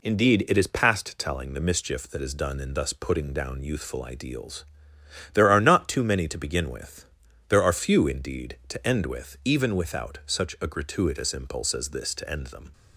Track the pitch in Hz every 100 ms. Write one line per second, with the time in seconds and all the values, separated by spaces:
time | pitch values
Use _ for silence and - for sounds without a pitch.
0 | 117 104 123 104 - 101 92 - 120 104
1 | - - - 67 65 69 85 87 - 64
2 | - 71 65 73 71 69 67 69 73 -
3 | - 82 73 71 65 65 71 73 - 64
4 | 62 64 64 62 - - - - - -
5 | - - - - 104 101 113 180 - 135
6 | 113 98 80 82 76 87 76 60 - -
7 | - _ _ _ _ 101 92 - - 196
8 | 76 67 67 65 62 - - - 120 123
9 | 67 62 - - - 147 127 95 82 -
10 | 57 - - - 90 - 80 78 73 -
11 | 87 67 - 65 64 62 - 60 69 -
12 | - - - 76 65 - - _ _